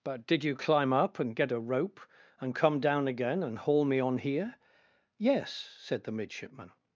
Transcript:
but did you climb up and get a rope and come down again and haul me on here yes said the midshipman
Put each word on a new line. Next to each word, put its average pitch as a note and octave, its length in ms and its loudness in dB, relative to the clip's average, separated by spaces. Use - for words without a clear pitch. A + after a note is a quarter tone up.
but C3 220 -8
did D#3 180 2
you C#3+ 120 0
climb C#3+ 380 2
up E3+ 260 2
and A#2+ 160 -2
get C#3 160 0
a A#2+ 80 0
rope B2+ 400 -2
and C3 160 -4
come D3+ 240 4
down C#3+ 280 2
again B2+ 360 -2
and A#2 160 -6
haul D3 260 4
me C3+ 140 2
on B2+ 180 0
here D3 380 -4
yes A#3 320 0
said - 540 -8
the - 60 -6
midshipman G#2 600 -8